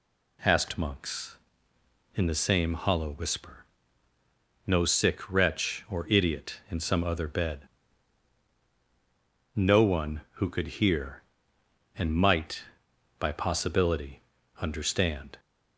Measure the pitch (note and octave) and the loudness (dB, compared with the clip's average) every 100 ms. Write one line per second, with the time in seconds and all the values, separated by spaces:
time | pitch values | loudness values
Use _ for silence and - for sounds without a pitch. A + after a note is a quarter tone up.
0 | _ _ _ _ G2+ E2 - - D#2 C#2+ | _ _ _ _ 2 2 2 -4 -6 -6
1 | - - - - _ _ _ _ _ _ | -10 -10 -12 -18 _ _ _ _ _ _
2 | _ - F2 D#2 - F#2 E2 D#2+ - E2+ | _ -2 0 0 0 2 2 -2 0 -2
3 | D#2 D2 D#2+ - - - - _ _ _ | -2 -6 -6 -8 -10 -20 -20 _ _ _
4 | _ _ _ _ _ _ - F2+ E2+ - | _ _ _ _ _ _ 0 2 2 2
5 | G2 - - F#2 F2 - - - - F#2 | 0 -2 -4 2 2 0 -6 -8 -8 -8
6 | E2 G#2 F2+ C#2+ - - - E2+ - F2 | 4 4 4 -2 -8 -16 -10 -8 -2 -2
7 | E2+ E2+ D#2+ F#2 E2 C#2+ - _ _ _ | 0 -4 -4 -2 -4 -6 -14 _ _ _
8 | _ _ _ _ _ _ _ _ _ _ | _ _ _ _ _ _ _ _ _ _
9 | _ _ _ _ _ A2 F#2+ G#2 G#2+ E2+ | _ _ _ _ _ 0 6 6 6 2
10 | D2+ D2+ - - F#2+ - D2+ - G#2 D#2 | -2 -6 -10 -4 -4 -2 -6 0 2 2
11 | C2+ - _ _ _ _ _ _ _ - | -4 -14 _ _ _ _ _ _ _ -4
12 | E2 D#2+ G2 E2+ D#2+ - - _ _ _ | -2 2 4 2 0 -12 -14 _ _ _
13 | _ _ D#2 C#2+ F#2 E2 F2+ E2 F2 D#2+ | _ _ -4 -2 -2 -2 0 2 2 0
14 | C#2 C#2 _ _ _ - E2+ D#2 D2+ - | -6 -16 _ _ _ -8 -6 -4 -4 0
15 | F2 C#2+ C#2+ - _ _ _ | 0 -2 -12 -20 _ _ _